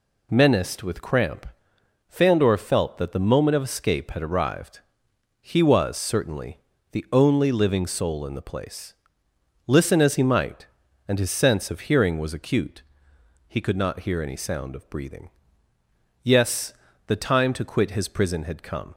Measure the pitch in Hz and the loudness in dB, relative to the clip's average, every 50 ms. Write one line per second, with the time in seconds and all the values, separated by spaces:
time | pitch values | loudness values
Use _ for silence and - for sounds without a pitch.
0 | _ _ _ _ _ _ 110 120 143 143 123 95 90 - - - - 92 82 - | _ _ _ _ _ _ 2 4 6 6 4 2 0 -4 -8 -8 -8 -8 -8 -8
1 | - - - 127 107 76 60 - - - - _ _ _ _ _ _ _ _ _ | -6 -2 0 0 0 0 -4 -10 -14 -18 -18 _ _ _ _ _ _ _ _ _
2 | _ _ - - 170 185 180 160 147 117 107 98 - - 135 110 82 - - - | _ _ 0 2 4 4 6 6 4 4 4 2 0 0 0 0 0 -2 -4 -6
3 | 87 85 - 95 95 104 123 143 151 147 151 147 135 127 - - - 110 85 69 | -8 -4 -2 -2 2 4 4 4 4 2 0 0 -2 -4 -10 -4 -2 -2 -2 -2
4 | - - - 80 78 78 87 90 80 65 50 50 - - - - _ _ _ _ | -4 -8 -8 -8 -6 -2 -2 -2 -2 -2 -6 -10 -14 -18 -20 -20 _ _ _ _
5 | _ _ _ _ _ _ _ _ _ - - 170 170 151 127 95 76 62 62 - | _ _ _ _ _ _ _ _ _ -2 0 2 6 6 6 4 4 0 -6 -8
6 | - - - 107 - - 78 71 62 60 - _ _ _ _ _ _ _ _ 110 | -6 -2 -2 -2 -2 -4 -8 -10 -10 -12 -14 _ _ _ _ _ _ _ _ -8
7 | - _ - 127 139 147 143 143 143 139 127 107 104 98 98 95 90 85 - - | -6 _ 4 4 4 4 4 2 0 0 2 2 2 2 2 0 -2 -4 -4 -4
8 | 95 85 78 73 71 69 69 73 - - - 65 50 - - - - - _ _ | -4 -4 -4 -6 -8 -8 -10 -10 -12 -10 -12 -12 -12 -12 -16 -18 -18 -20 _ _
9 | _ _ _ _ _ _ _ _ _ _ _ _ _ - 123 160 170 - 185 160 | _ _ _ _ _ _ _ _ _ _ _ _ _ 4 4 4 4 4 4 4
10 | 151 143 - - 131 131 127 101 73 58 - _ - _ _ _ _ _ _ _ | 4 4 4 2 0 2 2 0 -2 -4 -10 _ -20 _ _ _ _ _ _ _
11 | _ - 101 98 98 92 - - - 135 110 95 - - - - - - 147 139 | _ -6 -4 -2 -2 -4 -2 2 2 2 2 2 -2 -6 -10 -10 -2 0 2 2
12 | 107 90 82 78 78 80 82 80 - - 143 113 76 - _ - _ _ _ _ | 2 2 0 -2 -6 -6 -8 -10 -6 -4 -2 -2 -2 -4 _ -20 _ _ _ _
13 | _ _ _ _ _ _ _ _ _ _ - 117 - - 98 92 98 90 - - | _ _ _ _ _ _ _ _ _ _ -6 -4 -4 -2 -2 -2 -2 -2 -4 -6
14 | - 101 90 85 78 69 65 - - - 85 71 67 67 65 67 _ _ - 76 | -6 -4 -4 -4 -4 -6 -8 -10 -6 -6 -6 -6 -6 -10 -12 -14 _ _ -10 -10
15 | 67 67 - - - - _ _ _ _ _ _ _ _ _ _ _ _ _ _ | -10 -10 -14 -16 -20 -20 _ _ _ _ _ _ _ _ _ _ _ _ _ _
16 | _ _ _ _ _ 120 127 123 120 - - - - - _ _ _ _ _ _ | _ _ _ _ _ 4 6 6 6 2 -2 -8 -8 -10 _ _ _ _ _ _
17 | _ - 107 101 - - 135 127 127 131 127 - 113 - - 117 104 90 - - | _ -4 -4 -4 0 0 2 2 2 0 -2 -4 -8 -4 0 0 0 0 0 -6
18 | 92 - _ - 101 87 90 82 76 92 80 76 - - - 69 50 50 - | -6 -4 _ -2 0 0 0 -6 -6 -8 -10 -10 -10 -10 -10 -10 -10 -10 -18